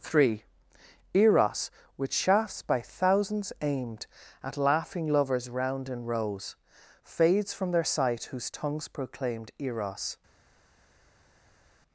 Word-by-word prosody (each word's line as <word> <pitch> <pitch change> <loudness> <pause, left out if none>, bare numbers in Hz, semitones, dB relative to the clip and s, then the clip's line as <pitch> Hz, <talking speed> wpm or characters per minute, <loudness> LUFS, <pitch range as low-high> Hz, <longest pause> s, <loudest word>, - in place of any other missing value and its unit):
Three, 125 -9 +3 0.7
Eros, 200 - +5 0.3
with 135 0 -4
shafts 205 +2 +3
by 125 - +1
thousands 200 - +1
aimed 130 -7 -3 0.3
At - - -7
laughing 155 +4 +1
lovers 135 -4 +2
round 130 +1 -3
in 120 -2 -6
rows, 110 -4 -3 0.5
Fades 185 +5 +3
from 185 -2 -3
their 170 -1 +3
sight 125 -7 +1
whose 125 -2 -5
tongues 150 +1 -5
proclaimed 125 -5 -6
Eros. 115 -8 -4
135 Hz, 105 wpm, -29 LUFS, 120-170 Hz, 0.7 s, Eros